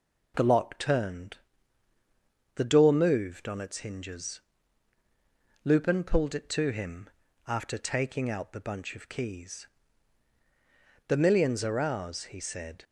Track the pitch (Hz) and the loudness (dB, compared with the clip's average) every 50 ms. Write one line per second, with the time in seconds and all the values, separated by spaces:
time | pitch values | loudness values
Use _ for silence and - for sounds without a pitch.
0 | _ _ _ _ _ _ _ - 123 120 123 113 - - - _ - - 143 127 | _ _ _ _ _ _ _ 2 4 6 6 4 4 -2 -12 _ 0 0 0 0
1 | 107 95 90 87 90 104 - _ _ _ _ _ _ _ _ _ _ _ _ _ | 0 -4 -8 -10 -14 -16 -18 _ _ _ _ _ _ _ _ _ _ _ _ _
2 | _ _ _ _ _ _ _ _ _ _ _ - 123 120 147 151 151 151 143 147 | _ _ _ _ _ _ _ _ _ _ _ -4 -2 6 8 8 8 8 8 6
3 | 165 175 151 113 101 92 87 - _ 110 101 98 98 92 - - - 110 98 95 | 4 4 2 2 0 -4 -10 -10 _ -8 -6 -6 -8 -8 -10 -10 -10 -10 -10 -10
4 | 90 92 90 85 85 - - - _ _ _ _ _ _ _ _ _ _ _ _ | -10 -12 -12 -12 -12 -12 -12 -14 _ _ _ _ _ _ _ _ _ _ _ _
5 | _ _ _ _ _ _ _ _ _ _ _ _ _ 143 151 156 156 175 175 185 | _ _ _ _ _ _ _ _ _ _ _ _ _ 4 4 4 4 2 0 0
6 | 175 - - 165 156 143 147 143 - _ - - 156 143 113 107 101 90 85 87 | 2 2 2 2 2 0 -4 -8 -8 _ -4 -2 -2 -2 -2 -4 -6 -8 -8 -12
7 | 101 - _ _ _ _ _ _ _ - 117 113 - - - 110 - - - 127 | -16 -20 _ _ _ _ _ _ _ -6 -6 -4 -4 -6 -8 -8 -6 -4 -2 -2
8 | 135 131 - 139 131 120 110 98 87 _ - 107 - 110 104 95 90 - - 107 | -2 -2 -4 -4 -4 -4 -4 -6 -8 _ -12 -10 -8 -8 -8 -8 -10 -12 -14 -14
9 | - _ - - 127 110 95 87 87 90 - - - _ _ _ _ _ _ _ | -16 _ -8 -6 -6 -6 -8 -10 -14 -16 -16 -18 -18 _ _ _ _ _ _ _
10 | _ _ _ _ _ _ _ _ _ _ _ _ _ _ _ _ _ _ _ _ | _ _ _ _ _ _ _ _ _ _ _ _ _ _ _ _ _ _ _ _
11 | _ - 139 139 156 180 208 196 160 131 120 107 117 110 110 120 147 156 131 104 | _ -2 2 4 4 4 6 6 4 2 0 -2 -2 -2 0 0 0 -2 -2 -4
12 | 90 87 85 - - - - 95 - - - 92 82 80 82 - - _ | -6 -8 -10 -12 -12 -12 -12 -12 -12 -10 -10 -10 -10 -10 -12 -16 -20 _